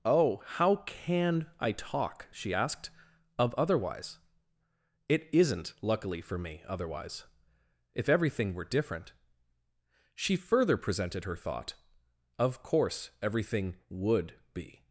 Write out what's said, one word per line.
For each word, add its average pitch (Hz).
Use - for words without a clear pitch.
"Oh, 135
how 190
can 170
I 113
talk," -
she -
asked, 110
"of 123
otherwise? 135
It 156
ISN'T, 131
luckily 101
for 90
me, 80
otherwise. 85
If -
everything 139
were 87
different" 95
she -
further 185
presented 92
her 87
thought -
"of 123
course -
everything 101
WOULD 92
be." -